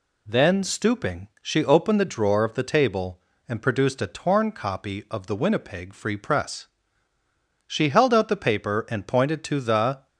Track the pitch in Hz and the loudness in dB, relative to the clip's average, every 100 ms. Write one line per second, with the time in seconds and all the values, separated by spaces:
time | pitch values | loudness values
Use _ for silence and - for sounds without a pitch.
0 | _ _ 104 120 156 196 185 - 208 247 | _ _ -2 4 4 4 -2 0 0 0
1 | 98 87 98 _ - - 120 160 139 104 | -4 -6 -14 _ -4 -2 4 4 4 0
2 | 185 - 101 104 110 - 123 156 131 95 | 0 0 2 2 2 -2 0 2 2 0
3 | 92 90 _ _ - 113 - 123 135 135 | -6 -10 _ _ -8 -2 -2 2 0 0
4 | 104 - 175 208 220 - 104 92 107 98 | -8 -4 0 2 0 -4 -6 -6 -6 -8
5 | - 110 95 104 170 202 - 90 92 - | -8 -10 -6 -2 0 -2 -4 -12 -12 -10
6 | 113 104 - 143 - - - _ _ _ | -6 -6 -2 -2 -2 -12 -16 _ _ _
7 | _ _ _ _ _ _ _ - 151 165 | _ _ _ _ _ _ _ 0 4 4
8 | 254 226 220 - 135 104 107 104 - 110 | 4 2 0 -2 -2 -2 -2 -4 -4 -8
9 | - 123 139 156 - 143 117 110 117 139 | -2 0 0 -4 -4 -4 0 0 0 -4
10 | _ | _